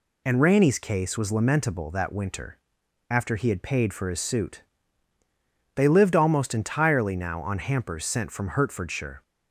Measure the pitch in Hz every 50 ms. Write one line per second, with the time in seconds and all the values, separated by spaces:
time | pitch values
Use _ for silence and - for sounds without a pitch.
0 | _ _ _ _ _ 131 123 123 143 170 196 214 202 143 113 - - - 110 95
1 | 92 - - - 107 98 110 110 113 127 143 151 - 117 85 87 78 76 87 98
2 | 90 - - 101 101 92 - - 60 - - _ _ _ _ _ _ _ _ _
3 | _ _ 120 120 - - 117 101 - 120 104 90 - - 143 127 117 101 - -
4 | 98 92 87 - - - - 117 92 - - - _ _ _ _ _ _ _ _
5 | _ _ _ _ _ _ _ _ _ _ _ _ _ _ _ 143 139 147 156 190
6 | 208 185 165 170 156 165 156 143 131 - - 113 101 - - 147 156 160 151 131
7 | 110 98 95 90 90 87 82 85 71 90 101 90 - - 139 131 - - 85 78
8 | - - - 120 104 - - - 101 90 - 139 143 - - - 90 82 - -
9 | 80 69 67 67 _ _ _ _ _ _